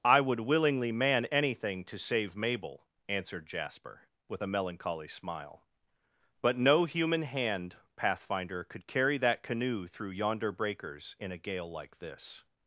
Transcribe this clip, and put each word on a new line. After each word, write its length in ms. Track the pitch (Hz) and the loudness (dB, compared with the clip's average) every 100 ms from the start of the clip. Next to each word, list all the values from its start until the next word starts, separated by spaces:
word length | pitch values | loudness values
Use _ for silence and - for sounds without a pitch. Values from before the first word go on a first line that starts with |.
"I 140 | 123 139 | 8 8
would 200 | 135 117 | 6 0
willingly 520 | 113 160 156 135 120 | 4 4 4 2 0
man 340 | 113 135 131 | 2 4 4
anything 580 | 120 143 143 120 107 92 | 2 2 2 0 -4 -4
to 140 | 90 101 | -8 -8
save 360 | - 117 101 | 0 0 0
Mabel," 520 | 92 113 120 80 69 _ _ - | -2 -2 -2 -6 -12 _ _ -4
answered 400 | 101 92 92 76 | -4 -4 -10 -8
Jasper, 640 | 85 73 - 60 - _ _ _ | -6 -6 -10 -18 -20 _ _ _
with 140 | 104 | -6
a 60 | 98 | -2
melancholy 640 | 98 92 87 90 82 76 | 0 -2 -4 -4 -4 -8
smile; 580 | - 92 80 73 80 _ _ _ _ _ _ _ _ | -8 -6 -6 -8 -16 _ _ _ _ _ _ _ _
"but 160 | 120 123 | 0 4
no 280 | 127 156 | 6 6
human 400 | 170 170 160 165 | 4 0 0 0
hand, 540 | 151 135 117 98 90 - _ - | -2 -2 -2 -2 -6 -12 _ -2
Pathfinder, 680 | 104 92 - 95 90 90 | 0 0 -2 -4 -2 -6
could 240 | 87 101 - | -8 -12 -4
carry 320 | 135 131 143 | 0 2 2
that 240 | 123 113 | 2 0
canoe 460 | - 117 127 113 87 | -2 -2 -2 -2 -6
through 220 | - 101 | -8 -8
yonder 420 | 92 107 110 110 | -2 -2 0 -4
breakers 640 | 95 107 104 85 73 - - | -2 -2 -2 -10 -12 -14 -10
in 140 | 98 | -8
a 60 | 87 | -6
gale 300 | 101 92 85 | -6 -6 -6
like 300 | 80 73 - | -10 -12 -12
this. 460 | 85 69 - - _ _ | -12 -12 -14 -16 _ _